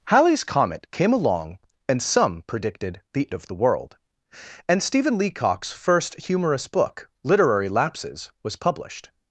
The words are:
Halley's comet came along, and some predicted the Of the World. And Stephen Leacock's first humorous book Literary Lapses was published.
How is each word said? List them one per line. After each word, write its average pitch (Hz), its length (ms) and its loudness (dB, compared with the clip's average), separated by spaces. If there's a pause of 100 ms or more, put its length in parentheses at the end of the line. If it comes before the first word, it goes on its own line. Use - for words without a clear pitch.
Halley's 302 380 4
comet 101 480 -2
came 202 220 2
along, 92 440 -2 (320)
and 127 120 0
some 101 460 0
predicted 101 540 -6 (120)
the 139 200 -2
Of 87 120 -10
the 98 80 -10
World. 90 420 0 (720)
And 185 140 4
Stephen 269 360 0
Leacock's 110 540 -2
first - 480 0
humorous 170 460 -2
book - 440 -4 (140)
Literary 127 460 2
Lapses 101 640 -4 (100)
was 110 140 -6
published. - 560 -6 (200)